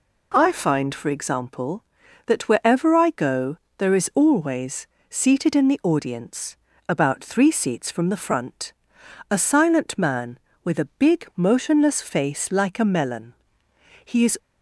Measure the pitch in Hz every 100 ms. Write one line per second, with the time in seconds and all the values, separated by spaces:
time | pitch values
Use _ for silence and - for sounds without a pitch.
0 | _ _ _ 254 339 - - 139 135 -
1 | 156 143 - 131 123 - 127 196 _ _
2 | _ _ - 226 - 220 226 254 320 330
3 | 339 - 143 131 131 156 _ _ 190 190
4 | 180 - 302 247 147 127 127 - - _
5 | _ - 262 269 320 285 269 277 180 151
6 | 127 117 120 - - - _ _ - 175
7 | 147 - - 220 294 - 139 117 - -
8 | 175 190 - 139 127 _ - _ _ _
9 | - - - 196 - 285 330 330 - -
10 | 165 127 120 120 _ _ 180 170 151 _
11 | 285 339 - - 180 247 - 302 294 -
12 | - 165 139 143 - 190 196 - 220 180
13 | 131 120 113 _ _ _ _ _ _ -
14 | - 240 233 - _ _